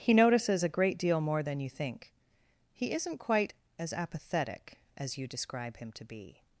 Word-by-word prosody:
He 235 - +6
notices 225 -5 +7
a - - +5
great 185 +4 +2
deal 170 -3 +2
more 155 0 +1
than 145 -1 -3
you 135 -1 -4
think. 135 -2 -7 0.6
He 245 - -3
isn't 330 +1 -3
quite 215 -3 +2 0.2
«as 165 0 -5
apathetic 165 -3 -4 0.2
as 135 -3 -5
you 135 -1 -7
describe 120 -1 -6
him 115 -2 -11
to 110 - -14
be. 110 -4 -15
155 Hz, 180 wpm, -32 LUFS, 130-200 Hz, 0.6 s, notices